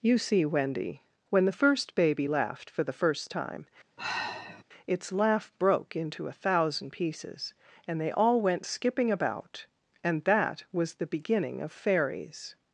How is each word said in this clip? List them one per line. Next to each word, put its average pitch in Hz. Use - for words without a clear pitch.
"You 233
see, 196
Wendy, 139
when 190
the 190
first 277
baby 147
laughed 139
for 151
the 135
first -
time, -
its 180
laugh 214
broke 180
into 156
a -
thousand 160
pieces, -
and 165
they 156
all 233
went 185
skipping 247
about, -
and 165
that 190
was 170
the 160
beginning 151
of 156
fairies." 156